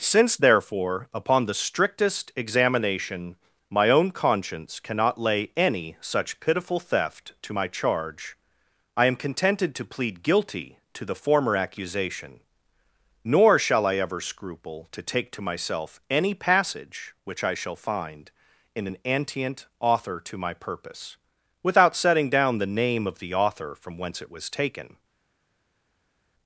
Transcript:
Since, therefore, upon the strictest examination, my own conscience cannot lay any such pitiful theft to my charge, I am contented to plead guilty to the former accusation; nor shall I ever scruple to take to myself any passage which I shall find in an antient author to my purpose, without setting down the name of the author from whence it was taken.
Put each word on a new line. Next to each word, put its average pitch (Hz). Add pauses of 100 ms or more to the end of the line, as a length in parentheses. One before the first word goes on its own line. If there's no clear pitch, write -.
Since, 226
therefore, 101
upon 127
the 101
strictest -
examination, 107 (340)
my 104
own 165
conscience 98
cannot 113
lay 107
any 101
such -
pitiful 180
theft - (100)
to -
my 98
charge, 82 (580)
I 123
am 127
contented 180
to 123
plead 107
guilty 135 (140)
to -
the 95
former 139
accusation; 90 (840)
nor 175
shall 113
I 98
ever 90
scruple 82
to -
take -
to -
myself 87 (100)
any 170
passage - (120)
which -
I 95
shall 90
find 80 (460)
in 101
an 95
antient 131 (160)
author 113
to -
my 87
purpose, - (460)
without 185
setting 160
down 135
the 101
name 113
of 92
the 90
author 92
from 87
whence 87
it -
was 80
taken. 127 (1500)